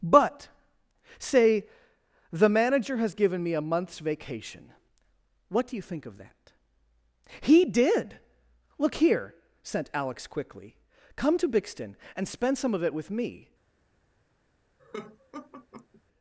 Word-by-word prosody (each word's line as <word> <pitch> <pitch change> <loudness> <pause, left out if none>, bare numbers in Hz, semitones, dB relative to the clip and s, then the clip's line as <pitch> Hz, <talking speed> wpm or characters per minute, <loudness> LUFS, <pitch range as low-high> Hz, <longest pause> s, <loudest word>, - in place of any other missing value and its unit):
"But 285 +10 +5 0.7
say, 220 -5 +4 0.6
the 195 +6 +5
manager 245 +4 +2
has 225 -5 -1
given 190 -4 0
me 170 -1 -2
a 155 - -1
month's 170 +3 -4
vacation. 150 - -8 0.8
What 235 +6 0
do 250 - -10
you 205 - -7
think 170 -6 -11
of 105 -4 -16
that?" 95 - -25 0.9
"He 325 +7 +8
did! 290 - +1 0.6
Look 305 +1 0
here," 330 +2 +2 0.3
sent - - -6
Alex - - -5
quickly, - - -11 0.4
"come 305 +5 +2
to 350 -1 0
Bixton 185 - -4 0.2
and 190 +1 -5
spend 260 +3 -1
some 255 -3 -2
of 185 -3 -3
it - - 0
with 155 +5 -8
me. 235 +3 -6
215 Hz, 120 wpm, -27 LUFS, 170-260 Hz, 0.9 s, He